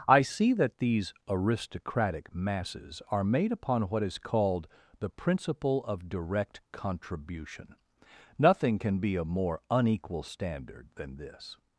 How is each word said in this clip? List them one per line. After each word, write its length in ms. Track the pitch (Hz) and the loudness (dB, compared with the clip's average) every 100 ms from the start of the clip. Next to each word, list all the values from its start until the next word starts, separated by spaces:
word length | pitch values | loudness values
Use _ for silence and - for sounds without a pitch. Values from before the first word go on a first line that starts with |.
| - | 8
I 140 | 139 | 6
see 320 | 135 - 226 | 6 2 2
that 240 | 233 135 _ | 4 2 _
these 360 | 123 113 92 - - | 2 2 0 -8 -2
aristocratic 1040 | 95 98 117 - 101 - 120 104 78 - | 2 2 0 -2 -10 -4 0 0 -2 -6
masses 680 | 87 98 98 87 - - - - | -4 -2 -2 -4 -10 -14 -16 -4
are 140 | 104 | 0
made 280 | 98 127 214 | 2 2 0
upon 320 | 240 - 120 | -2 0 0
what 200 | 98 110 | 0 0
is 140 | 101 - | -2 -4
called 500 | - 113 98 90 80 - _ - | -2 2 2 0 -6 -18 _ -10
the 100 | 107 | -10
principle 760 | - - 185 - 147 139 135 | -4 -2 0 -2 -4 -2 -2
of 240 | 110 95 87 | -2 -6 -4
direct 520 | 92 82 101 101 - _ | -6 -2 -2 -2 -8 _
contribution. 1040 | - 101 90 - 85 73 82 76 - - - _ _ - - - - | -8 -6 -6 -6 -10 -8 -10 -10 -14 -18 -20 _ _ -20 -20 -20 4
Nothing 400 | 151 - 131 107 | 6 6 2 2
can 220 | 110 98 | 0 0
be 180 | 104 90 | 2 0
a 80 | |
more 360 | 80 87 92 80 _ | 0 0 0 -2 _
unequal 520 | 127 117 110 - 80 | 2 4 2 -2 -8
standard 680 | - - 92 73 64 - 69 | -8 -8 -6 -6 -10 -16 -20
than 220 | - 71 67 | -12 -12 -10
this. 400 | 69 - - - _ | -14 -14 -18 -20 _